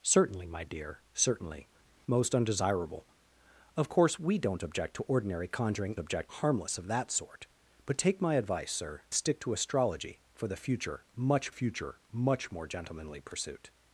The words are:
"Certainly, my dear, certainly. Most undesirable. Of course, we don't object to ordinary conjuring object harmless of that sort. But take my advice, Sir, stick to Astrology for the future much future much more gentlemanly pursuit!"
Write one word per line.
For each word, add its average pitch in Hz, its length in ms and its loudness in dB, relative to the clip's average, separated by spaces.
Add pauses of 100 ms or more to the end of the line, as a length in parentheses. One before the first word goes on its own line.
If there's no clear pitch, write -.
"Certainly, 101 460 2
my 82 160 -10
dear, 76 380 -10 (120)
certainly. 82 540 -2 (400)
Most 123 260 4
undesirable. 98 720 2 (720)
Of 156 100 4
course, 170 320 6
we 180 180 2
don't 95 260 0
object 82 320 -4
to 117 80 -4
ordinary 98 440 0
conjuring 104 520 -2
object 80 320 -4
harmless 127 500 0
of 90 100 -10
that 117 240 -2
sort. - 360 -6 (380)
But 139 120 0
take 190 240 2
my 160 140 4
advice, 92 360 0
Sir, 76 300 -8 (120)
stick - 280 0
to 123 120 -2
Astrology 98 680 0 (140)
for 117 120 -6
the 95 100 -4
future - 480 -4 (120)
much 135 380 0
future - 500 -6 (120)
much 127 400 0
more 82 160 -8
gentlemanly 78 520 -10
pursuit!" - 500 -12 (240)